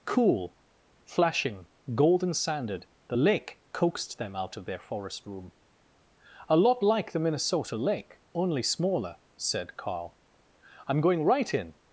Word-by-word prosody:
Cool, 115 Hz, -, +2 dB, 0.5 s
flashing, 135 Hz, -, 0 dB, 0.3 s
golden 175 Hz, +6 st, +5 dB
sanded, 140 Hz, -, -2 dB, 0.2 s
the -, -, -1 dB
lake -, -, +2 dB
coaxed 170 Hz, 0 st, -1 dB
them 105 Hz, -5 st, -7 dB
out 95 Hz, -1 st, -6 dB
of -, -, -11 dB
their -, -, -6 dB
forest 100 Hz, -2 st, -8 dB
room. 95 Hz, -4 st, -13 dB, 1.0 s
"A 160 Hz, -, +6 dB
lot 245 Hz, +5 st, +5 dB
like 215 Hz, -2 st, +3 dB
the 165 Hz, -, -1 dB
Minnesota 160 Hz, -4 st, 0 dB
lake, -, -, -3 dB
only 170 Hz, -7 st, 0 dB
smaller," 170 Hz, -, 0 dB, 0.2 s
said -, -, -2 dB
Carl. 85 Hz, 0 st, -7 dB, 0.7 s
"I'm 140 Hz, +2 st, +2 dB
going 170 Hz, -1 st, +4 dB
right 255 Hz, -, +3 dB
in. 80 Hz, -5 st, -3 dB
155 Hz, 135 wpm, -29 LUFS, -, 1.0 s, A